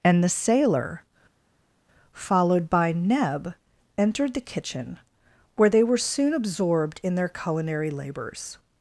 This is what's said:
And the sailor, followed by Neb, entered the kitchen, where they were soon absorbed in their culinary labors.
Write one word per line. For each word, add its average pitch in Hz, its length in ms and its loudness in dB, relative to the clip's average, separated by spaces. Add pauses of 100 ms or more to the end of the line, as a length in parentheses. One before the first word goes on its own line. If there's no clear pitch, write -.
And 175 200 6
the 180 60 2
sailor, 214 720 0 (1120)
followed 180 560 2
by 170 220 2
Neb, 175 640 -2 (420)
entered 220 360 0
the 247 80 -4
kitchen, - 560 -10 (580)
where 214 140 6
they 226 140 6
were 240 140 2
soon 285 360 0
absorbed 170 720 -2
in 180 120 -2
their 180 120 0
culinary 160 640 -4
labors. 139 680 -10 (220)